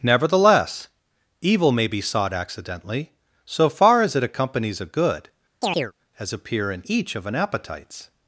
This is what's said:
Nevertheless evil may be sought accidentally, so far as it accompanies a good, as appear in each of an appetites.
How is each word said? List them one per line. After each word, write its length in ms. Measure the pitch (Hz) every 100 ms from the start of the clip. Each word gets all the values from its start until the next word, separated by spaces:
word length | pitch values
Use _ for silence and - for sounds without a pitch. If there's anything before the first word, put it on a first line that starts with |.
Nevertheless 840 | 120 123 160 190 208 175 82 - - _ _ _ _ _
evil 300 | 170 214 160
may 160 | 120 113
be 140 | 104
sought 320 | - 110 98
accidentally, 800 | 90 90 - 92 87 87 120 160 _ _ _ -
so 240 | - 160
far 320 | - 202 240
as 120 | 208
it 100 | 131
accompanies 560 | 123 - 131 123 110 95
a 60 | 90
good, 440 | - 165 78 - _ _ _ 214 170 117 _ _ _
as 140 | 104
appear 400 | 104 - 113 101
in 120 | 92
each 320 | - 233 -
of 100 | 104
an 100 | 95
appetites. 760 | 127 202 - - 76 - - - _